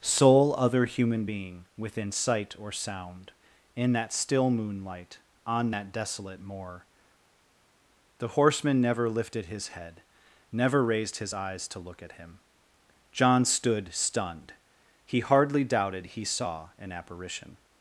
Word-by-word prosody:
Sole 140 +1 +7
other 125 -1 +3
human 115 -2 0
being 95 -4 -8
within 110 -2 -7
sight 105 -3 -1
or 105 0 -12
sound 95 -2 -8 0.4
in 125 0 +1
that 115 -1 -2
still 130 -2 +2
moonlight, 95 -6 -5 0.3
on 115 0 -1
that 100 -3 -6
desolate 100 -3 -7
moor, 95 -2 -14 1.3
the 120 -1 -5
horseman 145 -2 +4
never 120 -1 +1
lifted 115 -2 -4
his 105 +3 -8
head, 85 -1 -16 0.5
never 130 +4 +3
raised 110 -3 -1
his 105 -1 -6
eyes 95 -2 -6
to - - -11
look 90 -1 -17
at - - -16
him. 85 0 -20 0.7
John 125 0 +5
stood 120 -5 +2
stunned. 85 -2 -2 0.5
He 125 - -1
hardly 140 +3 +4
doubted 100 -7 -1
he 110 +4 -10
saw 80 -5 -3
an 95 -2 -13
apparition. 85 +1 -11
110 Hz, 135 wpm, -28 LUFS, 95-120 Hz, 1.3 s, Sole